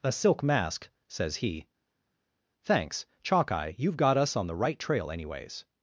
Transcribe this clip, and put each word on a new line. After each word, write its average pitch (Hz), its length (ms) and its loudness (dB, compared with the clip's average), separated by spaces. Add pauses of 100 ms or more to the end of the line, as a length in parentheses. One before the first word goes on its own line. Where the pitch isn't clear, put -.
"A 131 80 2
silk 185 300 2
mask," 131 480 0 (180)
says - 300 -4
he. 82 300 -4 (960)
"Thanks, 104 420 0 (160)
Chalkeye 82 560 0
you've 160 200 -2
got 135 200 4
us 139 200 2
on 95 100 0
the 82 80 -4
right 127 240 0
trail, 95 320 -2
anyways." 76 540 -10 (180)